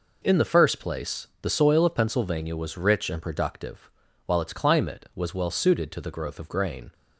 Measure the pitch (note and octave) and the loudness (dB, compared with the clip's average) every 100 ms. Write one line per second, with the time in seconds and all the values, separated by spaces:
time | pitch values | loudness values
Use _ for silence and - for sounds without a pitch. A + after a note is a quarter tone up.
0 | _ _ - F#3+ A#2 E3+ D#3+ - F2 C#2 | _ _ 2 2 4 6 4 2 -6 -6
1 | - - - _ - - D3 D3+ E3+ E3+ | -6 -10 -12 _ -4 4 4 6 4 2
2 | A2 C3 F#2+ E2 D#2+ E2 D#2+ F2 F#2+ G#2+ | 0 0 -2 -2 -2 -4 -4 0 2 2
3 | - E2 E2+ D2+ D2 - B1+ - - _ | 0 -4 -4 -2 -4 -4 -12 -12 -20 _
4 | _ _ - F2 E2 - D3 D#3+ E2+ - | _ _ -2 -2 -2 -2 0 2 0 -8
5 | - - F2 F#2 F2 - F3+ E3+ D#2 - | -14 -6 -4 -2 -4 0 2 2 -2 -6
6 | D#2+ E2 D2+ - F2+ F#2+ F#2+ C2+ A1+ _ | -8 -6 -8 -8 -6 -2 -2 -6 -14 _
7 | _ | _